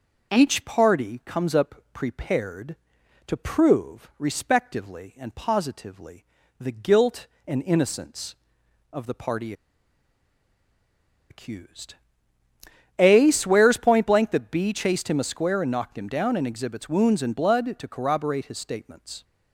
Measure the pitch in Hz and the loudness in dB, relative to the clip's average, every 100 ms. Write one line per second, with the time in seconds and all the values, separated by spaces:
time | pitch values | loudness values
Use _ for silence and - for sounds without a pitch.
0 | _ _ _ 208 277 - - - 226 170 | _ _ _ 4 4 2 -4 2 4 4
1 | 104 120 - 170 175 151 139 - _ - | -2 -10 -8 -4 0 2 0 -6 _ -8
2 | 127 - - 175 101 87 131 165 _ _ | -8 -8 -4 -4 -4 -12 -16 -18 _ _
3 | _ _ - - - - 320 143 71 80 | _ _ -8 -8 -4 2 6 4 2 -18
4 | _ _ 147 - - 247 _ 120 98 85 | _ _ -6 -6 0 0 _ -12 -10 -16
5 | 98 - 123 - - 214 147 - 104 95 | -16 -14 -14 -8 -2 -2 -2 -12 -16 -16
6 | 80 87 _ _ _ _ 127 110 143 208 | -20 -20 _ _ _ _ -10 -8 4 4
7 | 240 - - _ - 131 185 165 135 - | 4 -2 -20 _ -6 -4 0 2 2 -4
8 | 73 - - - _ _ _ _ _ 143 | -12 -14 -16 -16 _ _ _ _ _ -12
9 | 117 123 - 113 113 101 _ _ _ _ | -10 -8 -6 -6 -8 -14 _ _ _ _
10 | _ _ _ _ _ _ _ _ _ _ | _ _ _ _ _ _ _ _ _ _
11 | _ _ _ - - 101 - - - - | _ _ _ -20 -14 -14 -14 -20 -20 -20
12 | _ _ _ _ _ _ - _ _ - | _ _ _ _ _ _ -20 _ _ 4
13 | 185 208 294 - 185 196 220 233 - 226 | 8 8 6 2 2 6 6 4 4 2
14 | 214 208 220 156 113 165 202 202 190 180 | 4 2 2 -4 -4 -4 -4 -2 -4 -4
15 | - 151 123 - 165 196 147 123 113 - | -2 -2 -2 -4 -4 -2 -2 -4 -6 -12
16 | 101 135 220 226 131 113 123 110 - 165 | -8 -4 -2 -2 -4 -6 -8 -8 -4 0
17 | 226 196 127 113 170 240 247 - - - | 2 2 -2 -2 0 0 -2 -10 -12 -6
18 | 131 151 147 139 - - - 113 - 85 | -2 -2 -2 -6 -8 -14 -10 -10 -10 -20
19 | - - _ _ _ | -18 -20 _ _ _